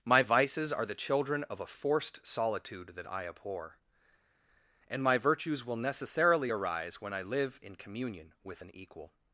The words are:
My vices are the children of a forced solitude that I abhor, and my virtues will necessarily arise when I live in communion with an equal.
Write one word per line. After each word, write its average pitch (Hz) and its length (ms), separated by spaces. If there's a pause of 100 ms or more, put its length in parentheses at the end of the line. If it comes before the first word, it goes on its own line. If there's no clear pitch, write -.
My 127 180
vices 139 500
are 113 120
the 104 100
children 143 480
of 104 160
a 98 80
forced - 580
solitude 98 720
that 87 100
I 92 220
abhor, 85 500 (1120)
and 135 140
my 127 160
virtues 147 440
will 120 140
necessarily 139 760
arise 87 520
when 101 120
I 95 80
live 127 400
in 98 140
communion 101 680
with 95 220
an 92 100
equal. 85 400 (220)